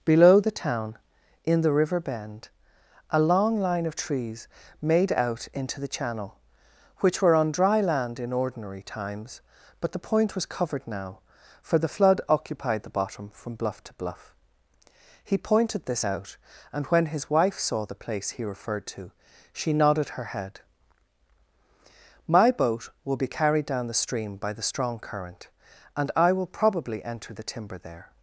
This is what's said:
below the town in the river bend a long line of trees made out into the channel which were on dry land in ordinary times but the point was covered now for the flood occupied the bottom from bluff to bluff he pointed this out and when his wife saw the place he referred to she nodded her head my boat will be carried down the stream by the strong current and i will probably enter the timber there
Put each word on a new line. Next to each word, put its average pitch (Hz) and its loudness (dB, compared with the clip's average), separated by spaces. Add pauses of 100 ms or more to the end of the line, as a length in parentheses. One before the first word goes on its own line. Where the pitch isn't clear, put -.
below 175 8
the 214 0
town 113 -6 (480)
in 165 4
the 160 2
river 156 2
bend 110 -8 (600)
a 156 2
long 196 4
line 175 0
of 160 -6
trees 117 -4 (340)
made 170 4
out 117 0
into 135 -6
the 139 -6
channel 113 -6 (640)
which 185 2
were 170 6
on 156 4
dry 196 2
land 135 -2
in 120 -4
ordinary 113 -4
times 104 -8 (400)
but 165 -2
the - -8
point 220 0
was 156 -4
covered - -4
now 95 -8 (420)
for - 0
the 151 -2
flood 190 4
occupied 139 0
the - -16
bottom 101 -4
from - -12
bluff 110 -4
to - -18
bluff - -10 (920)
he 196 0
pointed 220 0
this 120 -2
out 98 -4 (340)
and 143 -6
when 170 4
his 147 -6
wife 170 2
saw 110 -2
the - -12
place 104 -6
he 120 -6
referred 104 -6
to - -12 (400)
she - -2
nodded 151 2
her 113 -8
head 98 -8 (1600)
my 190 6
boat 120 0 (140)
will 135 -2
be 131 -2
carried 151 0
down 127 -2
the 117 -4
stream 107 -4
by 104 -4
the 110 -8
strong 120 -4
current 90 -12 (460)
and 143 -2
i 175 4
will 190 -2
probably 170 -2
enter 117 -8
the 107 -12
timber 101 -10
there 85 -16 (140)